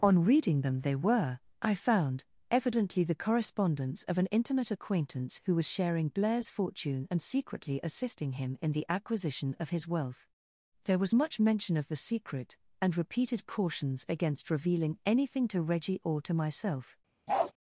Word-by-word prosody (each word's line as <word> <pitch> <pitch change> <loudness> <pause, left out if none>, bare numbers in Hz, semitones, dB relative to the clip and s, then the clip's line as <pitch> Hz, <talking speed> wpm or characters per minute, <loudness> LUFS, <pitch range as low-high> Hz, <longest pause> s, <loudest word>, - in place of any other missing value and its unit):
On 185 -4 +7
reading 220 - +5
them 130 -1 -1
they 140 0 0
were, 175 - +2 0.2
I 215 -2 +2
found, 180 - +1 0.2
evidently 230 -7 +2
the 170 -2 -2
correspondence 195 - +1
of 180 - -2
an 180 - +4
intimate 235 +2 +1
acquaintance 155 -11 -2
who 185 - +3
was 165 -2 +3
sharing 170 -5 +1
Blair's 220 +6 +1
fortune 145 -9 -3
and 175 -2 +1
secretly 165 - -1
assisting 165 - -1
him 130 0 -5
in 155 - +1
the 150 +1 -2
acquisition 170 - -1
of 165 -3 -5
his 170 -1 -1
wealth. 150 -7 -4 0.6
There 190 - +3
was 195 +2 +2
much 275 0 +3
mention 215 -4 +3
of 150 -2 -2
"the 155 -3 0
secret," 150 - -2 0.2
and 180 -2 +2
repeated 235 +6 -1
cautions 150 - -2
against 155 -4 -2
revealing 160 0 0
anything 250 +3 +2
to 185 -4 0
Reggie 170 +3 -1
or 155 -2 0
to 170 - -4
myself. 155 - -1
175 Hz, 160 wpm, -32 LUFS, 150-215 Hz, 0.6 s, On